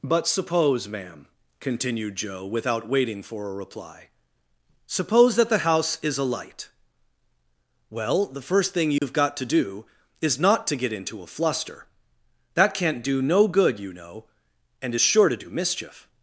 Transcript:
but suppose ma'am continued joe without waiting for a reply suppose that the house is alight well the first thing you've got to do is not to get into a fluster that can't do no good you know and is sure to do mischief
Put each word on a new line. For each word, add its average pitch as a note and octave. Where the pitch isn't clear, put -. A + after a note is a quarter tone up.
but D#3+
suppose D3
ma'am F2+
continued A#2
joe F#2+
without A2+
waiting A#2
for G#2
a -
reply F#2
suppose A3+
that A#3
the G#3+
house D#3+
is C#3+
alight A#2+
well A2+
the C3+
first F#3
thing D#3+
you've C#3+
got C#3+
to C3
do A2+
is C3+
not G3
to D3+
get B2
into G2+
a F2
fluster -
that G3+
can't D3+
do C3+
no F3+
good D#3+
you G2
know F2
and A#2+
is A#2+
sure G#3
to C3
do F#2+
mischief A2+